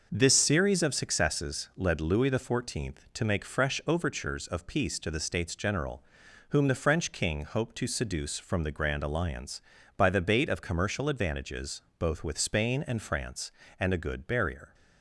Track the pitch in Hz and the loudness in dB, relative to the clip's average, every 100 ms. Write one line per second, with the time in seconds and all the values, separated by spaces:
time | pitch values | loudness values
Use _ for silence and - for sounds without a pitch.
0 | _ 107 131 - - 147 202 185 170 - | _ 4 6 6 6 4 4 4 0 -2
1 | 143 - 80 - 71 - - - 90 80 | -4 0 0 0 -6 -6 -10 0 2 2
2 | 80 104 135 127 - 120 - - 98 - | 4 4 4 2 0 -2 -2 -6 -6 -8
3 | - - 110 101 - - 131 - - 170 | -16 -2 0 0 0 0 0 0 0 0
4 | 151 - - 69 - 87 - 151 127 - | 0 -2 -6 -6 -4 -6 -2 -2 -2 -2
5 | 85 78 - 90 85 - 104 98 67 62 | -4 -4 -2 -2 -4 -4 -2 -2 -4 -8
6 | - - - - - 147 139 127 147 160 | -16 -20 -20 -20 0 2 4 2 2 2
7 | - - 90 76 73 110 117 - 123 - | 0 -2 0 0 -2 -2 -4 -4 -4 -2
8 | 113 85 71 - - 92 76 71 76 73 | -2 -2 -4 -8 -4 -2 -2 0 0 0
9 | 73 76 87 62 64 - _ - - - | -2 0 -2 -4 -10 -14 _ -20 -20 2
10 | 95 98 90 110 156 101 - 85 101 - | 4 4 4 4 2 -2 -2 0 0 0
11 | 143 131 90 69 64 65 69 - _ _ | -2 0 -2 -2 -6 -8 -8 -10 _ _
12 | 82 82 - 71 - 107 113 131 - 117 | -2 -2 -4 -4 0 0 0 -2 -2 -6
13 | - 73 62 62 - _ - - 95 90 | -2 -4 -4 -10 -14 _ -20 -2 0 0
14 | 78 64 67 120 87 65 - _ _ _ | -2 -6 -2 0 0 -4 -16 _ _ _